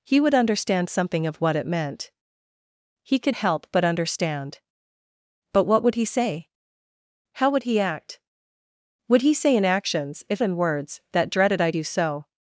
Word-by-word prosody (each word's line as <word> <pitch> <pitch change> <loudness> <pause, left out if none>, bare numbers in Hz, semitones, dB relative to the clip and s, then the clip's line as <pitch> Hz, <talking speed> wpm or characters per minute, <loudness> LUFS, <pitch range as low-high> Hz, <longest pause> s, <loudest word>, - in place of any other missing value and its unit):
He 275 0 +3
would 295 0 +3
understand 210 -7 +2
something 175 -3 -2
of 155 - -6
what 160 -1 +1
it 150 - -3
meant. 170 - -5 0.9
He 270 - 0
could 270 0 -1
help 180 -9 -1
but 180 -2 +2
understand. 165 -4 -2 0.9
But 195 -2 +4
what 220 +2 +3
would 240 -1 +3
he 230 -1 0
say? 215 - -3 0.9
How 265 +1 +2
would 275 -3 0
he 230 -4 0
act? - - -4 0.9
Would 250 +1 +5
he 300 +1 +5
say 285 -2 +3
in 205 -4 +3
actions, 170 -6 -1
if 205 +4 -2
in 185 -6 0
words, 150 -5 -3
that 175 -2 +1
dreaded 195 0 +3
"I 165 -1 +3
you 160 -1 -3
so"? 150 -3 -2
190 Hz, 170 wpm, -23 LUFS, 165-240 Hz, 0.9 s, Would